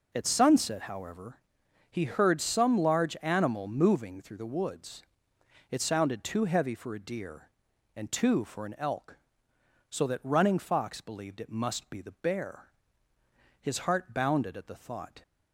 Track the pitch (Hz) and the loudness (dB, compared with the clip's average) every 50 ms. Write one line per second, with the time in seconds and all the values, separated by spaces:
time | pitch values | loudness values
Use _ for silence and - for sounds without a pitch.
0 | _ _ _ 120 - - - - 240 294 311 - - - 110 95 - - 101 98 | _ _ _ -4 -2 0 4 6 8 8 8 8 6 0 -6 -8 -8 -10 -10 -10
1 | 92 87 85 90 92 113 - _ _ _ _ _ _ _ _ _ _ _ - 180 | -10 -12 -12 -14 -14 -16 -18 _ _ _ _ _ _ _ _ _ _ _ -2 -2
2 | 165 123 - - 208 185 170 151 - - - 226 233 254 247 202 160 156 156 165 | -2 0 2 4 4 4 4 2 0 -2 2 2 4 4 4 4 4 4 4 2
3 | 170 156 - - - 160 170 190 185 135 113 104 98 101 110 135 160 208 208 135 | 0 -2 -4 -6 -2 0 2 2 2 2 0 -2 -6 -6 0 4 4 4 4 2
4 | 113 92 92 95 - - 107 98 113 113 127 175 190 139 87 85 - - - - | 0 -10 -12 -14 -14 -16 -12 -10 -10 -6 -4 -4 -4 -4 -8 -12 -16 -18 -18 -18
5 | _ _ _ _ _ _ _ _ _ _ _ - _ _ - 131 - - 160 160 | _ _ _ _ _ _ _ _ _ _ _ -20 _ _ -6 -4 -2 0 2 2
6 | 165 139 123 107 - - - 214 226 175 165 180 147 131 113 - - 127 107 107 | 2 0 0 -4 -8 -4 0 0 0 2 2 2 0 0 -6 -8 -8 -10 -10 -10
7 | 98 - 120 113 98 85 78 - - _ _ _ _ _ _ _ _ _ _ 113 | -8 -8 -8 -8 -8 -10 -12 -16 -18 _ _ _ _ _ _ _ _ _ _ -10
8 | 107 107 - - - 254 240 151 104 - - - 107 104 - - 147 147 120 - | -8 -6 -2 2 2 4 4 2 0 -4 -10 -12 -10 -10 -10 -6 -6 -6 -6 -6
9 | _ - - _ _ _ _ _ _ _ _ _ _ _ _ _ _ _ - - | _ -20 -20 _ _ _ _ _ _ _ _ _ _ _ _ _ _ _ -2 -2
10 | 151 127 127 - - 131 143 156 185 202 190 175 - - 175 151 113 104 - - | 0 0 0 -6 -4 2 4 4 6 4 4 0 0 0 0 0 0 -4 -10 -14
11 | - - 110 101 101 98 98 104 113 - 110 110 117 123 - - _ _ - 98 | -14 -12 -12 -10 -12 -12 -12 -14 -12 -8 -6 -4 -4 -4 -4 -6 _ _ -14 -14
12 | 92 101 95 _ - 170 185 196 139 92 - - - _ _ _ _ _ _ _ | -12 -14 -16 _ -4 -2 -2 -2 -6 -8 -12 -16 -20 _ _ _ _ _ _ _
13 | _ _ _ _ _ _ _ _ _ _ _ _ _ 147 131 - - - 180 185 | _ _ _ _ _ _ _ _ _ _ _ _ _ -6 -6 -2 0 0 0 0
14 | - - 117 127 131 135 151 147 117 95 90 104 - - 90 - - - 123 101 | -2 -6 -4 -2 0 2 2 2 0 -2 -6 -12 -14 -14 -16 -16 -12 -12 -10 -10
15 | 85 - _ - - _ _ _ _ _ | -10 -12 _ -20 -20 _ _ _ _ _